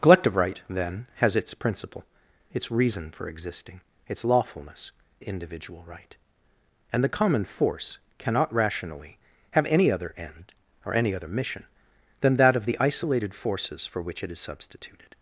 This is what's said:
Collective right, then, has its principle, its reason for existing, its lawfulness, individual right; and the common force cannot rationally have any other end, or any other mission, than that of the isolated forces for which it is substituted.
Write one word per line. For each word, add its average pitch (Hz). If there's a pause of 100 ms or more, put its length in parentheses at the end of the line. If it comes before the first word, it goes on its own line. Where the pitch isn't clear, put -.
Collective 156
right, 90
then, 92 (120)
has 110
its -
principle, - (460)
its -
reason 113
for 85
existing, 82 (260)
its -
lawfulness, 113 (260)
individual 85
right; - (720)
and 120
the 131
common 147
force - (200)
cannot 127
rationally 85 (320)
have 151
any 160
other 87
end, 82 (320)
or 98
any 113
other 90
mission, 110 (580)
than 135
that 127
of 110
the 120
isolated 127
forces -
for -
which 85
it 87
is 85
substituted. -